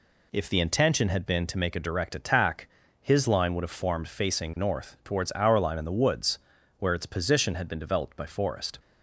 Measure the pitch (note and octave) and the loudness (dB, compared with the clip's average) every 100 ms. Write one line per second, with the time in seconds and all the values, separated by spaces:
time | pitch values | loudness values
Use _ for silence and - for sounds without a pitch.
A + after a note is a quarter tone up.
0 | _ _ _ G2+ - F#2+ E2+ - D#3 - | _ _ _ -4 0 2 2 4 4 4
1 | G#2 F#2 E2+ F2 E2 G2 F2 F2 D#2+ F2 | 2 0 0 0 0 -2 -2 -2 -4 -4
2 | F2 D2+ - C3 F#2 - - _ _ _ | -4 -8 0 2 2 -2 -16 _ _ _
3 | - C#3 B2 G2 F2 F2 E2+ - F#2 E2+ | 2 2 4 4 2 0 -4 -4 -2 -2
4 | E2 - G2 - D#2+ E2 G2+ C#2+ - - | -4 -2 -2 -2 -4 -2 -2 -2 -8 -20
5 | - G2 F2+ - G#2+ A2 E2 D#2+ D#2 G2+ | -6 -2 -2 2 4 4 2 -2 -2 0
6 | B2+ B1+ - - _ _ _ _ F#2+ F2 | 0 0 -4 -4 _ _ _ _ -2 -2
7 | - G2 F2+ C#3+ - E2 F2 D#2+ D#2+ F#2 | -4 -4 0 2 2 -2 -4 -6 -2 -2
8 | C#2 - D2+ - G2 - - - _ _ | -2 -8 -8 -2 -2 -2 -10 -12 _ _